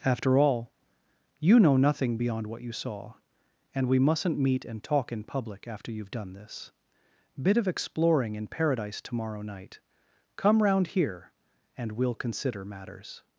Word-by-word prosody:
after 130 Hz, 0 st, +3 dB
all, 130 Hz, -5 st, +3 dB, 0.7 s
you 195 Hz, +11 st, +8 dB
know 150 Hz, -, +7 dB
nothing 130 Hz, -3 st, +2 dB
beyond 115 Hz, -2 st, -2 dB
what 115 Hz, +2 st, -9 dB
you 120 Hz, -1 st, -8 dB
saw. 105 Hz, 0 st, -7 dB, 0.6 s
And 130 Hz, -2 st, 0 dB
we 130 Hz, 0 st, +4 dB
mustn't 160 Hz, +5 st, +2 dB
meet 135 Hz, -2 st, +1 dB
and 110 Hz, -3 st, -9 dB
talk 140 Hz, -6 st, -1 dB
in 110 Hz, -2 st, -5 dB
public 115 Hz, -4 st, -7 dB
after 115 Hz, +1 st, -9 dB
you've 105 Hz, -2 st, -8 dB
done 100 Hz, -5 st, -8 dB
this 105 Hz, +2 st, -13 dB, 0.7 s
bit 200 Hz, -, +4 dB
of 230 Hz, -5 st, +2 dB
exploring 160 Hz, -10 st, +1 dB
in 105 Hz, 0 st, -7 dB
Paradise 125 Hz, -10 st, -2 dB
tomorrow 110 Hz, -4 st, -6 dB
night, 100 Hz, -2 st, -12 dB, 0.6 s
come 215 Hz, +2 st, +4 dB
round 195 Hz, -3 st, +3 dB
here 105 Hz, -, -2 dB, 0.5 s
and 115 Hz, -3 st, -5 dB
we'll 125 Hz, +2 st, -1 dB
consider 115 Hz, -3 st, -4 dB
matters." 95 Hz, -1 st, -13 dB
120 Hz, 155 wpm, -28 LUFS, 105-145 Hz, 0.7 s, you